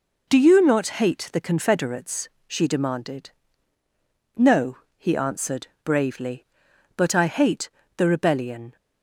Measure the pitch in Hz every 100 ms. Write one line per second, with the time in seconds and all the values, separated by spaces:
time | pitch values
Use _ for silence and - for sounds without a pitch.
0 | _ _ _ 269 294 381 339 220 - -
1 | 214 - - 160 - 170 - 196 127 123
2 | - - - _ _ - 160 147 139 127
3 | 120 135 - _ _ _ _ _ _ _
4 | _ _ _ - 254 190 127 - _ _
5 | - 147 135 143 - 131 - _ - 147
6 | 139 - 127 123 _ _ _ _ _ -
7 | 214 180 170 - 277 - - _ _ -
8 | 175 170 175 139 123 117 117 _ _ _